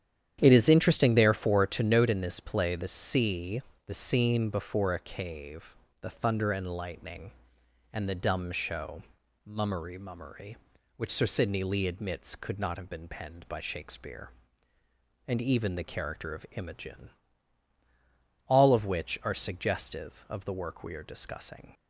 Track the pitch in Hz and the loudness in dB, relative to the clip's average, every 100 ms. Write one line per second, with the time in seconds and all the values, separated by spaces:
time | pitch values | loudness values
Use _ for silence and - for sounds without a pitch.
0 | _ _ _ - 139 127 127 160 175 - | _ _ _ 4 8 8 8 6 6 6
1 | 127 113 110 110 113 101 98 - 107 113 | 6 6 4 4 2 2 2 0 2 4
2 | 120 98 90 - - 104 87 87 95 - | 4 0 2 0 0 -2 -2 -2 2 4
3 | - 135 110 90 87 113 - _ - 98 | 6 4 2 -4 -6 -8 -10 _ -4 2
4 | - 127 120 117 110 101 - 107 98 87 | 4 4 2 0 -2 -4 -4 -2 -2 -4
5 | - - 90 78 71 78 - _ _ _ | -8 -10 -10 -10 -14 -16 -18 _ _ _
6 | 95 - 117 110 107 95 92 87 87 - | -14 -4 -2 -2 -2 -2 -6 -8 -8 -12
7 | 87 80 82 - _ _ _ _ _ 113 | -14 -14 -18 -20 _ _ _ _ _ -6
8 | 98 92 104 92 87 85 - 82 73 82 | -6 -2 -2 -2 -4 -6 -6 -6 -8 -12
9 | - _ _ _ - 107 104 92 82 90 | -18 _ _ _ -12 -6 -4 -4 -8 -12
10 | 98 90 76 - 104 113 _ _ _ - | -14 -14 -16 -16 -16 -18 _ _ _ -8
11 | 117 - 120 - 107 98 95 101 92 92 | 0 2 4 4 4 0 -2 -2 -2 -4
12 | 101 82 - - - 101 95 87 92 82 | -8 -2 -2 -2 -6 -6 -6 -6 -10 -12
13 | 85 - 78 85 - 76 - - 71 - | -12 -14 -14 -16 -12 -10 -8 -10 -6 -6
14 | 71 58 - _ _ _ _ _ _ _ | -6 -16 -18 _ _ _ _ _ _ _
15 | _ _ - 120 123 123 107 87 85 - | _ _ -6 -4 0 0 0 -4 -6 -8
16 | 76 78 80 78 - - 87 76 - 65 | -8 -8 -10 -10 -12 -12 -12 -12 -14 -16
17 | - _ _ _ _ _ _ _ _ _ | -20 _ _ _ _ _ _ _ _ _
18 | _ _ _ _ _ 131 139 120 101 87 | _ _ _ _ _ 6 6 4 2 -4
19 | - - 113 98 - 92 107 90 - 82 | -4 -8 -2 2 2 2 -2 2 0 0
20 | 78 - - 104 - 92 85 - - 78 | -10 -18 -12 -10 -6 -6 -8 -10 -12 -12
21 | 76 - - - - - - _ | -8 -6 -4 -2 -2 -2 -20 _